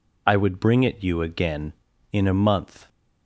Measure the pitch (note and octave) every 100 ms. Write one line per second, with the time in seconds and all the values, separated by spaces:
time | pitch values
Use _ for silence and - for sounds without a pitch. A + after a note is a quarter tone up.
0 | _ _ - G#2 G2+ F2+ A2 B2 B2+ -
1 | F#2 E2+ E2 E2 E2+ D2+ D2+ - _ _
2 | _ G#2 G2 F#2+ G#2 G2 - - - _
3 | _ _